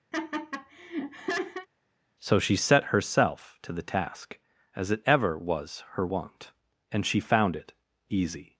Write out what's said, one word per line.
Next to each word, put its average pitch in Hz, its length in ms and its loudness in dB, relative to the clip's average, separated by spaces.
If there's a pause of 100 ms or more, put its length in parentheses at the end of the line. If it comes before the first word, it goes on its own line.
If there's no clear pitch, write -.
(2250)
So - 200 2
she 98 180 2
set - 280 4
herself - 760 0
to - 100 -10
the 85 100 -6
task, - 560 -6 (360)
as 95 160 -4
it 110 160 0
ever 113 320 4
was 82 540 -4
her 95 140 0
wont, 92 480 -6 (380)
and 104 160 0
she 107 140 2
found 104 360 4
it - 180 -12 (340)
easy. 85 520 -2